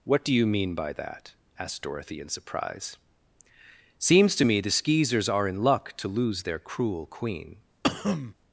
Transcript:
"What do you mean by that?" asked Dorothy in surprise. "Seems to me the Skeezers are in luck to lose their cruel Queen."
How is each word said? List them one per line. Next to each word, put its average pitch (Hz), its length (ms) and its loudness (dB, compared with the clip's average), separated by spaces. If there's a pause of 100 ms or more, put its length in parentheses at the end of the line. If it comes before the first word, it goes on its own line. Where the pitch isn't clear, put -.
"What 139 220 2
do 143 80 2
you 117 140 6
mean 98 280 0
by 78 180 -4
that?" - 420 -10 (240)
asked - 240 -8
Dorothy 73 360 -8
in 73 100 -12
surprise. - 680 -8 (1000)
"Seems 190 400 6
to 143 80 4
me 107 160 4
the 98 100 -4
Skeezers 123 580 2
are 101 180 2
in 95 160 -2
luck 131 360 0
to - 100 -6
lose 104 340 -2
their 82 160 -4
cruel 92 480 -4
Queen." 85 560 -10 (920)